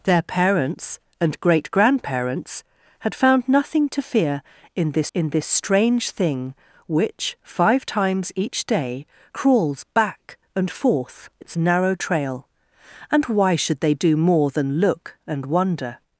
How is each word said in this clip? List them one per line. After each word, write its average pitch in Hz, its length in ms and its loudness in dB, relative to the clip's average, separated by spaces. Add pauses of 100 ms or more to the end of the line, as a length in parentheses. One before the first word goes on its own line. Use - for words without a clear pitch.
Their 175 180 2
parents 180 760 -2 (200)
and 160 200 -2
great 165 320 2
grandparents 151 920 0 (360)
had - 160 -4
found 262 320 2
nothing 285 420 2
to - 120 -4
fear 147 400 -2 (340)
in 160 160 0
this 151 220 0
in 165 160 -2
this 151 160 -2
strange 233 680 0
thing 135 440 -2 (320)
which, - 560 -4
five 220 420 0
times 190 500 -2
each - 300 -4
day, 139 420 -4 (260)
crawls 185 520 0 (100)
back - 440 -2 (180)
and 185 140 -2
forth - 680 -2
its - 180 -18
narrow 180 400 2
trail, 139 520 -4 (640)
and 294 140 2
why 196 300 2
should 151 240 -2
they 151 140 2
do 156 240 2
more 160 320 4
than 139 300 -2
look - 380 -2 (100)
and 139 180 -6
wonder? 151 540 -2 (200)